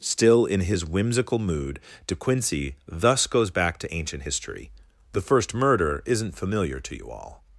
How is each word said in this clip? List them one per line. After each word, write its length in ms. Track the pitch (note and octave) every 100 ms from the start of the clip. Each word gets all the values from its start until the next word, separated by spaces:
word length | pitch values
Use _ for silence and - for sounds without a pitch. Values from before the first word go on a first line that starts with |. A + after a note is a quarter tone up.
Still 440 | - - A2+ A#2+ A2+
in 140 | F#2+
his 220 | F2+ G2+
whimsical 540 | E2+ F#2 A2+ A#2+ A#2 A#2
mood, 420 | G2+ D2+ C#2 C#2 - - -
De 80 |
Quincey 600 | F2+ - B2+ A2+ D2 C#2 C2+ -
thus 400 | E2 A#2 C3 -
goes 240 | B2 G#2+
back 260 | F#2 E2+ -
to 160 | -
Ancient 300 | E2 D#2 D2
History: 500 | C#2 - - G1+ - - - _ _
"The 100 | G2+
first 320 | - C3+ G#2+
murder 480 | A#2 C3+ A#2 D#2+ C#2+
isn't 320 | - A2+ A2 -
familiar 440 | F#2+ G#2+ E2 C2+
to 140 | -
you 160 | A1+ G1+
all. 360 | G#1+ - - _